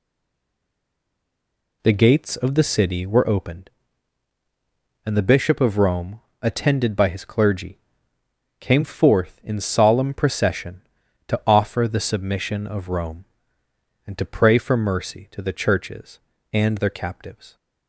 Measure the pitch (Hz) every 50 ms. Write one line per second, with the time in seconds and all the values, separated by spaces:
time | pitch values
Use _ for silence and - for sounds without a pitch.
0 | _ _ _ _ _ _ _ _ _ _ _ _ _ _ _ _ _ _ _ _
1 | _ _ _ _ _ _ _ _ _ _ _ _ _ _ _ _ _ 113 107 98
2 | 117 117 139 151 _ - - - - 131 139 156 151 - - - 101 87 90 90
3 | 92 95 104 120 - - 107 95 _ 87 82 87 92 - _ _ _ _ _ _
4 | _ _ _ _ _ _ _ _ _ _ _ _ _ _ _ _ _ _ _ _
5 | _ 110 107 104 98 95 131 135 - - 147 - 135 117 98 101 101 92 90 90
6 | 87 90 104 113 _ _ _ _ - 113 - - - 147 139 135 123 113 101 -
7 | 101 90 87 90 - - - - 107 104 98 90 95 82 - _ _ _ _ _
8 | _ _ _ _ _ _ _ _ _ _ _ _ - - 123 143 156 - - -
9 | - 143 110 92 90 - _ _ _ - 107 104 - - - - 107 107 113 123
10 | 131 139 135 - - - - - - 92 87 - - 90 92 92 _ _ _ _
11 | _ _ _ _ _ - - - _ - 107 104 107 - - 120 117 113 110 107
12 | - - 110 101 98 98 98 95 - - 107 101 104 101 101 101 90 90 90 87
13 | 85 82 80 85 95 _ _ _ _ _ _ _ _ _ _ _ _ _ _ _
14 | _ - 95 - 92 - - - 110 110 113 123 - - 131 117 107 104 92 92
15 | - - - - 98 _ - - 95 95 90 - - - 101 92 - - - -
16 | - - - _ _ _ _ _ _ _ - 107 107 110 110 98 104 101 - -
17 | - 90 - _ - 95 - _ - - _ _ _ _ _ _ _